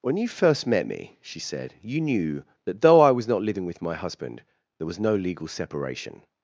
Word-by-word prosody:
"When - - -1
you 230 +3 -1
first 170 - +2
met - - +1
me," - - -11
she - - -13
said, 65 0 -8
"you 125 +9 -4
knew 85 - -2 0.2
that 95 - -7
though 160 +2 +10
I 140 -2 +9
was 120 -2 -2
not 120 - +1
living 100 -4 -3
with 85 - -10
my 85 -1 -4
husband, - - -10 0.4
there 80 - -7
was 85 - -8
no 110 0 +1
legal 90 -5 -3
separation. 70 -5 -8
100 Hz, 215 wpm, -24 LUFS, -, 0.4 s, though